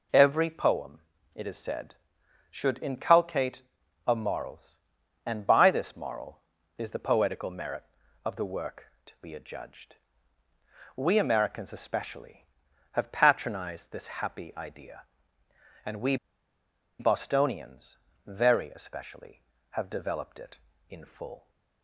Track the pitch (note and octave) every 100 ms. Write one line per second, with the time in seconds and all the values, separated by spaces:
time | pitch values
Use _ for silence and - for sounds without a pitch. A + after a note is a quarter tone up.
0 | _ C3+ C#3+ D3+ E3 D#3+ C3 F2 C#2+ D2
1 | _ _ _ - G2 F2+ - B1 A1 -
2 | _ _ _ _ _ - C#3 B2+ D3 C3
3 | - E3+ E3+ D3+ B2+ - _ _ _ _
4 | - A#2 G#2+ E2 C2+ D2+ - - _ _
5 | _ _ - A2+ G2+ A#2 F#3 C#3+ - -
6 | D2 A#1 C#2 - _ _ _ - A2+ -
7 | - A#2 G2+ F#2 G2 F2+ D2+ C#2 _ _
8 | _ _ A2 A2 G2+ F#2 D#2 - - _
9 | - _ E2+ D2+ - C2+ A#1+ - - -
10 | _ _ _ _ _ _ _ - - -
11 | C#3 G#3+ D3 A2 G#2 - F#2+ G#2 - G#2+
12 | - - A#1 - _ _ _ _ _ -
13 | A2 - D3+ - B2 G2+ F2+ F2 - G2
14 | - - G#2 - E2 D#2+ D#2+ D2+ C2 G#1+
15 | - _ _ _ _ _ - - - G#2+
16 | B2+ C3+ _ _ _ _ _ _ _ -
17 | A2+ G#2 - C#3 C#3 F#2+ B1+ C2 - -
18 | _ _ - G2 A#2+ A2+ D2+ - - C#2+
19 | - - - - _ _ _ - G2 G#2
20 | F2+ D#2 C#2+ - - - _ _ _ E2
21 | D2+ - - - _ _ _ _